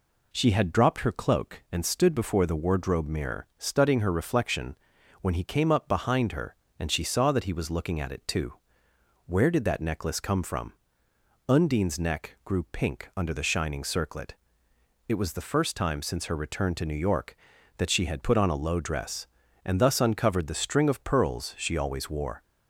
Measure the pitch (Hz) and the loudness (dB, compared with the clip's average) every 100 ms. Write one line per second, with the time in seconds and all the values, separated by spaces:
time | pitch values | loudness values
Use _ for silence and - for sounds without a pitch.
0 | _ _ _ - 123 101 90 113 131 - | _ _ _ 2 4 4 2 4 4 4
1 | 127 - - 92 - - _ 87 - - | -4 -2 0 0 -2 -14 _ -4 -4 2
2 | 180 143 110 104 85 80 85 95 90 85 | 2 2 0 2 2 2 2 0 2 0
3 | 76 78 67 52 - _ - - 139 131 | 0 -4 -4 -6 -12 _ -2 2 4 4
4 | 104 85 - 120 - - 64 73 _ _ | 2 0 0 0 0 -4 -6 -12 _ _
5 | _ - 95 87 90 143 160 151 _ 92 | _ -4 -2 0 0 0 2 2 _ -2
6 | - 127 113 73 58 _ _ _ 82 - | 2 2 0 -2 -8 _ _ _ -4 -2
7 | 80 - 139 131 98 85 82 85 - 80 | 0 2 2 2 -2 -4 -2 -2 -2 -4
8 | 65 65 - - 62 - _ _ _ _ | -4 -8 -4 -4 -4 -8 _ _ _ _
9 | _ _ - 87 147 170 98 - 80 78 | _ _ -2 2 4 2 0 0 -2 -2
10 | 80 - - 98 85 69 58 _ _ _ | -4 -4 0 -2 0 -6 -6 _ _ _
11 | _ _ _ _ - 139 170 120 90 78 | _ _ _ _ 2 4 6 4 2 0
12 | 82 76 - - - 95 82 - 110 65 | -2 -2 -6 -20 -2 -2 -2 -4 -4 -4
13 | - - 82 76 76 90 78 71 69 90 | -10 -4 -2 -2 -2 -2 -2 -4 -4 -2
14 | 78 73 - - _ _ _ _ _ _ | -4 -6 -14 -18 _ _ _ _ _ _
15 | - 104 95 - - 147 165 - 87 73 | -4 -2 -2 -4 -2 -2 -2 -2 -2 -2
16 | - 85 - 80 76 - 95 82 80 76 | -4 -6 -4 -4 -4 -2 -2 0 -4 -2
17 | 92 90 - - - - _ - 90 - | 0 0 -2 -20 -20 -20 _ -4 -2 0
18 | 80 76 - 113 95 73 78 87 76 71 | -2 -2 2 4 4 2 0 -2 -2 -6
19 | 52 - - _ _ _ - 92 127 - | -6 -10 -12 _ _ _ -2 4 4 4
20 | 120 110 117 90 76 80 - 139 147 131 | 2 4 2 2 -2 -6 0 2 2 0
21 | - 135 80 60 - - - 82 71 67 | 0 2 2 -2 -8 -8 -4 -2 -2 -4
22 | - 76 69 57 _ _ | -6 -4 -6 -8 _ _